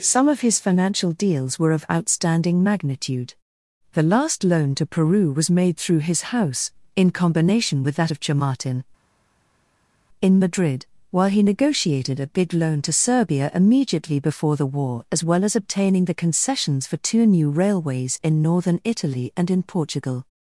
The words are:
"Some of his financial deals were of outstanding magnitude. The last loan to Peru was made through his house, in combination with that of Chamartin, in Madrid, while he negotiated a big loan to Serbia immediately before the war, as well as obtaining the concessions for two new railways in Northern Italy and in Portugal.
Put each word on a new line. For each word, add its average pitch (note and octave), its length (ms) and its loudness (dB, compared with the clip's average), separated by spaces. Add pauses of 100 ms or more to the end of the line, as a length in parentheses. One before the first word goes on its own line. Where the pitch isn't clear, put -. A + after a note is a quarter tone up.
"Some B3+ 260 2
of D4 140 0
his A#3 180 0
financial F#3 520 0
deals D#3+ 480 -2
were D#3+ 120 2
of D#3+ 200 -2
outstanding E3+ 720 0
magnitude. C3+ 720 -4 (580)
The E3 80 0
last A3+ 420 2
loan D#3+ 320 2
to D3+ 120 -4
Peru E3+ 440 2
was D#3 200 -2
made F3+ 260 2
through E3+ 220 0
his D#3+ 240 -2
house, F#3+ 480 -4 (240)
in F#3 160 4
combination E3+ 720 0
with C#3+ 140 -2
that D#3+ 140 0
of D3+ 120 -6
Chamartin, C3+ 640 -4 (1400)
in F#3+ 200 4
Madrid, E3+ 460 0 (260)
while F#3 160 2
he G3+ 160 4
negotiated F3 760 0
a C#3 80 -4
big F3+ 260 -2
loan D#3+ 300 0
to D#3+ 100 -4
Serbia E3+ 600 0
immediately F#3 640 2
before D3+ 380 0
the C#3+ 100 0
war, C3 460 -4
as E3 100 -2
well F3 220 2
as G#3 100 -2
obtaining F#3+ 520 0
the F3 120 -4
concessions E3 680 -2
for - 120 -6
two A3+ 300 2
new E3 220 4
railways D3 760 -2
in D#3 180 2
Northern E3+ 400 0
Italy C3+ 540 -4
and F3 140 -2
in F#3 120 2
Portugal. C#3 640 -6 (160)